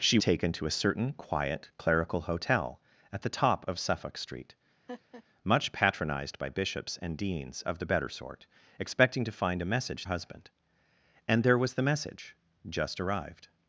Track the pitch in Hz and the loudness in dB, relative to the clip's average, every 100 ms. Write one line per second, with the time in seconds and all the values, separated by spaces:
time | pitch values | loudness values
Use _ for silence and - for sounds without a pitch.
0 | - 113 98 85 87 85 80 - 104 95 | 6 4 6 4 2 0 -4 0 0 0
1 | 123 - - 76 69 76 - - - 82 | -4 -4 -4 -2 -2 -4 -8 -2 2 4
2 | 82 87 85 85 - 120 64 - _ _ | 2 -2 -2 -4 0 0 0 -8 _ _
3 | _ 104 110 - 131 98 - 90 - 90 | _ -6 -6 2 2 2 -2 -4 -2 -2
4 | 76 - - 64 64 - _ _ - 247 | -4 -10 -10 -12 -14 -20 _ _ -14 -14
5 | _ 240 _ _ 95 127 - - 98 - | _ -20 _ _ 2 2 2 2 2 4
6 | 78 71 71 - 69 92 95 - - - | -2 -2 -6 -6 -4 -2 -2 -2 -6 -6
7 | 87 78 101 85 65 - - 85 82 87 | -6 -4 -2 -2 -6 -6 -6 -4 0 2
8 | 67 - 64 65 - _ _ - - - | 0 -8 -12 -14 -18 _ _ -10 -6 4
9 | 127 135 110 - 92 90 87 120 - - | 4 4 -4 0 0 2 0 -2 -2 -8
10 | 95 87 - - - _ _ _ _ _ | -4 -4 -4 -16 -18 _ _ _ _ _
11 | _ _ - 113 120 123 127 - 131 147 | _ _ 2 4 6 6 4 2 2 0
12 | - - - - _ _ 95 85 76 - | -4 -10 -16 -20 _ _ -6 -2 -2 0
13 | 92 98 71 - - _ | 0 0 -4 -14 -20 _